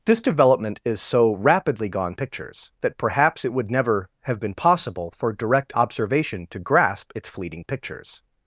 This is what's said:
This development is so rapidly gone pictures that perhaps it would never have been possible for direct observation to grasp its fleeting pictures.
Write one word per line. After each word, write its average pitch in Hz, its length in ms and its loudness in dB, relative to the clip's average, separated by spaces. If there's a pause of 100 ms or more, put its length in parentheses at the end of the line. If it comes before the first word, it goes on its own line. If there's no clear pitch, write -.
This 226 140 4
development 131 640 4
is 110 160 -2
so 113 360 2
rapidly 117 520 2
gone 92 280 -4
pictures - 640 -10
that - 160 -2
perhaps 139 480 0
it 123 80 -2
would 120 180 -2
never 117 380 0 (140)
have 117 180 -4
been 104 140 -4
possible 92 600 0
for 113 200 -2
direct 123 420 0
observation 117 720 -2
to - 120 -12
grasp 104 540 0
its - 140 -10
fleeting 85 380 -10
pictures. - 580 -10 (240)